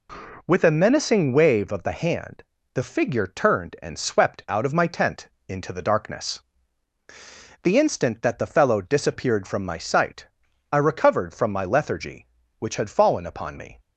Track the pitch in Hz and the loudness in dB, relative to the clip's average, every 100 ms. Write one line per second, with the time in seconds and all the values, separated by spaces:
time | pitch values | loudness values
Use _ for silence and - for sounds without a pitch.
0 | _ - - - - 185 175 156 202 294 | _ -18 -18 -14 0 4 4 4 4 4
1 | - 220 147 127 160 110 98 98 - 90 | 2 2 4 4 4 4 0 -4 -6 -4
2 | 165 120 - - _ _ _ - - - | -4 -4 -8 -18 _ _ _ -8 -4 -4
3 | 285 120 95 - 214 131 82 - 82 - | -2 -2 -4 0 0 0 -4 -12 -12 -8
4 | - - 165 - - 101 135 160 170 - | -2 0 0 -2 -4 -2 0 0 -2 0
5 | 143 - - _ - 95 - 90 82 107 | -2 -2 -18 _ -10 -10 -8 -4 0 -2
6 | - - - - _ _ _ _ _ _ | -2 -10 -10 -12 _ _ _ _ _ _
7 | _ - - - - - 175 226 302 - | _ -20 -20 -20 -20 -4 2 4 2 0
8 | 135 110 123 - 110 - 139 107 92 143 | -2 0 -2 -2 0 2 4 2 0 0
9 | 151 - 131 107 98 110 92 85 - 175 | 0 -2 -2 -2 -2 -6 -6 -8 -2 0
10 | - - - _ _ _ _ 147 147 151 | 0 -6 -20 _ _ _ _ 0 2 4
11 | 285 190 87 - 117 98 92 131 147 90 | 2 2 -6 -4 -2 -2 0 0 0 -6
12 | 73 64 _ _ _ _ 110 - 110 - | -8 -14 _ _ _ _ -6 -6 -2 2
13 | 208 113 85 - 80 71 - - _ | 2 2 -6 -10 -12 -10 -18 -20 _